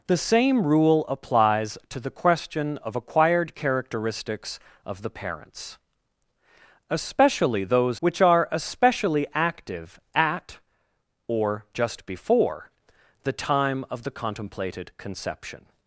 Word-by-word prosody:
The 180 -1 +3
same 235 - +3
rule 155 +1 +5
applies 110 -5 +2
to - - -8
the 135 +2 -7
question 155 -4 0
of 110 - -9
"acquired 160 +7 +2
characteristics" 115 -6 -4 0.3
of - - -9
the - - -6
parents - - -10 1.1
especially 160 - +2
those 125 +4 +1
which 175 +1 0
are 170 -2 +6
especially 165 - +1
active 155 - -3
at - - 0 0.7
or 110 -2 -1
just 120 -2 -3
before 95 -2 0 0.5
the 135 - -1
time 135 -1 -1
of 125 -1 -8
the 140 - -6
contemplated 100 -6 -7
conception. 95 -2 -10
135 Hz, 110 wpm, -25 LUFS, 110-160 Hz, 1.1 s, are